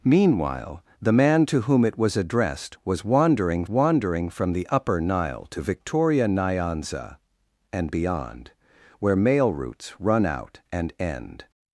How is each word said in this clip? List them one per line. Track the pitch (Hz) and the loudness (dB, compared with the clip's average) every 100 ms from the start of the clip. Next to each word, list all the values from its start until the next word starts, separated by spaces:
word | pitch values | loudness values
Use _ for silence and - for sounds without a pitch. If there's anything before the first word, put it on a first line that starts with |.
Meanwhile, | 127 165 196 104 71 64 60 - _ _ | 4 4 6 2 -2 -6 -10 -16 _ _
the | 113 | 2
man | 117 143 160 156 | 4 6 4 2
to | 139 | 0
whom | 113 135 | 2 2
it | 113 - | 2 2
was | 110 104 | -2 0
addressed | 82 117 95 69 - - | -2 0 -2 -4 -12 -10
was | - 90 | -6 -4
wandering | 98 131 165 131 87 85 87 | 0 2 4 2 0 -2 -2
wandering | 117 151 160 101 85 85 | 0 2 2 0 -2 -4
from | - 90 | -2 -2
the | 87 90 | -2 -2
upper | 135 - 87 | -2 0 -2
Nile | 85 92 80 58 50 | 0 0 -2 -6 -10
to | 87 | -8
Victoria | 78 90 - 156 160 147 110 | -4 -6 -4 -2 2 2 2
Nyanza | 95 92 92 85 82 71 71 57 - _ _ _ _ _ | 0 0 -2 -2 -4 -6 -10 -10 -18 _ _ _ _ _
and | 98 82 | -6 -4
beyond | 82 87 85 62 58 60 _ _ _ - _ | -2 -2 -2 -6 -14 -20 _ _ _ -20 _
where | 101 | 0
mail | 95 110 143 123 | 2 4 4 2
routes | 73 62 - - - | 0 -8 -10 -18 -4
run | 95 113 | 0 2
out | 92 67 53 - _ | 2 -2 -10 -20 _
and | 87 85 - | -6 -6 -4
end. | 90 65 50 - - _ _ | -6 -6 -12 -18 -20 _ _